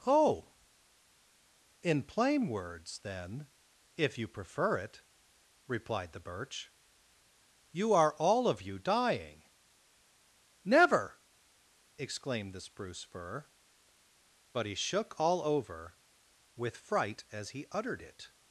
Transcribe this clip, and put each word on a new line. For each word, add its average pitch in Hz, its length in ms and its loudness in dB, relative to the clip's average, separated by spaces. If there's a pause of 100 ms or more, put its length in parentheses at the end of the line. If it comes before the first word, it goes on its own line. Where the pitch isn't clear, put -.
"Oh! 277 480 4 (1300)
in 156 200 2
plain 262 440 2
words, 87 520 -6
then, 98 500 -10 (480)
if 151 200 0
you 113 100 -4
prefer 143 520 -2
it," - 240 -12 (640)
replied 107 440 -4
the - 80 -14
Birch. 92 520 -12 (1000)
"You 208 240 2
are 156 220 6
all 220 320 4
of 123 160 0
you 98 160 -8
dying." 135 720 -2 (1120)
"Never!" 226 580 4 (760)
exclaimed 117 520 -6
the 95 100 -12
Spruce - 420 -12
fir; 92 480 -12 (1000)
but 117 120 -2
he 104 80 -6
shook - 460 -4
all 165 240 2
over 101 560 -4 (560)
with 120 220 -4
fright 123 540 -2
as 104 200 -10
he 139 200 -12
uttered 208 300 -6
it. - 300 -20 (200)